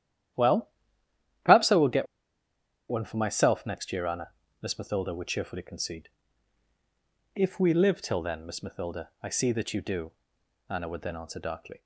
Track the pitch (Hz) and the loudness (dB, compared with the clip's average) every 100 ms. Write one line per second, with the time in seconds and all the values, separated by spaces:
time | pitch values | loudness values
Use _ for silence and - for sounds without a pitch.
0 | _ _ _ - 120 196 - _ _ _ | _ _ _ 2 4 4 0 _ _ _
1 | _ _ _ _ - 214 - 190 139 135 | _ _ _ _ 6 8 8 4 4 2
2 | - _ _ _ _ _ _ _ - 117 | -2 _ _ _ _ _ _ _ -6 -6
3 | 107 110 107 - 135 107 - 95 - 92 | -4 -4 -2 2 2 2 -4 -8 -6 -4
4 | 87 87 82 _ _ _ - - 101 101 | -4 -6 -10 _ _ _ -10 -8 -4 -4
5 | 92 87 87 - 95 92 - 92 - 82 | -2 -6 -6 -6 -6 -8 -10 -8 -8 -8
6 | - _ _ _ _ _ _ _ _ _ | -14 _ _ _ _ _ _ _ _ _
7 | _ _ _ 214 190 - 180 165 196 - | _ _ _ 0 0 4 4 6 4 2
8 | - 95 85 80 82 - 95 - 87 85 | -2 -2 -2 -6 -8 -10 -10 -8 -8 -6
9 | 80 _ 101 - 127 113 104 104 90 92 | -10 _ -8 -2 0 0 -2 -4 -4 -4
10 | 80 _ _ _ _ _ _ 92 85 82 | -6 _ _ _ _ _ _ -6 -6 -6
11 | 87 82 82 85 82 82 - - | -6 -8 -10 -8 -8 -8 -12 -18